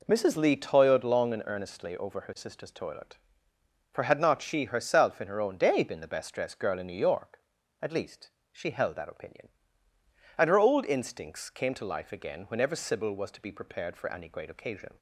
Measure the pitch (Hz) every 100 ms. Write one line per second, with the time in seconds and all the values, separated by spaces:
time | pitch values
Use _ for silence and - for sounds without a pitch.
0 | - 220 359 165 156 139 - 143 135 131
1 | 120 120 120 110 - 101 95 - 90 87
2 | 101 95 - 98 110 - - - 87 73
3 | - - _ _ _ _ _ _ _ -
4 | 123 147 165 135 - 160 120 120 - 165
5 | 117 - 98 104 101 92 208 381 131 82
6 | 80 82 - - 82 - 107 92 90 90
7 | 165 143 - - _ _ _ _ 147 160
8 | 90 - - _ _ - 160 135 104 78
9 | 78 - - - - _ _ _ _ _
10 | _ _ - - 160 202 214 285 - 135
11 | 113 - 78 - - - 131 131 107 78
12 | - 101 78 73 95 113 139 160 - 110
13 | 107 98 98 - 104 101 - - 87 87
14 | - 90 82 - 80 - 127 98 - -